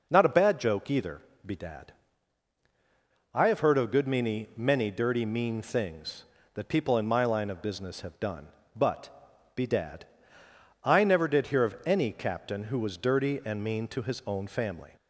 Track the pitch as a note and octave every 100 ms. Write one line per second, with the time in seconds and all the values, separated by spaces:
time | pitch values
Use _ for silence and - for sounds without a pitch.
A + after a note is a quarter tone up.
0 | _ F3+ E3+ E3 G3+ E3+ A#2 G2+ - C#3
1 | F2+ D2 - _ G2+ G2 E2+ D2+ - _
2 | _ _ _ _ _ _ _ _ _ _
3 | _ _ _ A#2+ G3+ G#3 D#3 C#3 A2+ C3
4 | C3+ B2+ A#2 G#2+ G#2+ - B2 C#3 G#2+ F#2+
5 | A#2+ A#2+ A2 A#2 A#2 A2+ G2+ B2+ F#2+ D#2+
6 | D#2 - - _ _ - G#2 D#3+ D3+ A#2
7 | G#2+ A#2 B2 A2 G#2 F2+ G#2 F#2 F#2+ -
8 | F2+ _ G#2+ D#2+ D2+ _ _ A2 C3 -
9 | - - - _ _ - B2 A2+ D#2 D2
10 | - _ _ - - - _ _ B2+ F3
11 | G#3 F#3 D#3+ C#3+ B2 C#3 A2+ G2 D#3 G3
12 | A#2+ - G#2+ F2 - G2+ G#2+ G#2+ G#2+ F2
13 | B2+ C3+ C#3 C#3 A2 G#2 G#2+ A2 A2+ -
14 | A#2 A#2+ - G2 G2+ - A2 E2+ C#2+ _